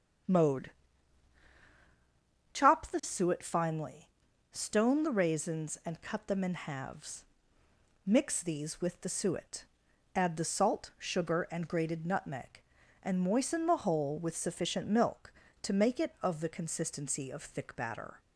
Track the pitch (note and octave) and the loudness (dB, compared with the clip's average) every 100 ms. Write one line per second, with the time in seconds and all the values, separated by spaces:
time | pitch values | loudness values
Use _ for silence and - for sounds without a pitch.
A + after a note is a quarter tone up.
0 | _ _ - F3+ D#3 C3 - - _ _ | _ _ 4 6 6 2 -6 -20 _ _
1 | _ _ _ _ - - - - - _ | _ _ _ _ -20 -20 -20 -20 -20 _
2 | _ _ _ _ _ - C4+ D#4 - E4+ | _ _ _ _ _ 6 6 6 2 -6
3 | - - F3 E3+ - F3 E3 D#3+ D3+ - | -4 0 0 0 0 0 0 -2 -6 -10
4 | - _ _ _ _ - - G#3+ A#3 C#4+ | -20 _ _ _ _ -10 0 2 4 4
5 | D#4 G#3+ E3+ D#3 E3+ D#3+ D#3 - - D#3+ | 2 2 2 2 -2 -4 -6 -8 -10 -10
6 | - A3 - G3 F#3 F3 - C3+ B2+ - | -8 -8 -2 -2 0 -4 -6 -8 -8 -12
7 | - - - _ _ _ _ _ _ _ | -14 -16 -18 _ _ _ _ _ _ _
8 | F#3+ A#3+ - - F3 D3 D3+ - F3 - | 2 4 4 -6 -4 -6 -6 -4 -4 -4
9 | F#3 - G3 C#3+ - - - _ _ _ | -8 -2 -2 -2 -6 -16 -16 _ _ _
10 | _ F#3+ F3+ E3 D#3+ - F#3 - - _ | _ 0 0 0 -4 2 2 2 -6 _
11 | - F#3 E3+ E3 - E3 E3 E3+ D#3+ E3 | -4 -2 2 0 0 -6 -2 -2 0 -2
12 | D#3+ G3 - C3+ - - _ _ - _ | -2 -2 -2 -10 -10 -20 _ _ -20 _
13 | - F#3 F3+ A#3 C4+ E4 E4 E4+ G3+ D#3 | -2 0 2 2 2 0 2 2 2 0
14 | C#3+ D#3 E3+ - - - F3 F#3+ - A3 | 0 -2 -4 -4 -6 -4 -4 -4 2 4
15 | F#3+ - - - - _ - G3 A3 B3+ | 4 0 -20 -20 -20 _ -2 4 4 2
16 | D#4+ - F#3 D#3 E3 - E3 - D#3+ - | -4 0 -2 -2 -6 -6 -6 -4 -4 -4
17 | C#3+ - C3+ C#3+ - - - - A#2 G#2+ | -6 -6 -6 -10 -8 -10 -8 -8 -6 -6
18 | - - _ | -10 -16 _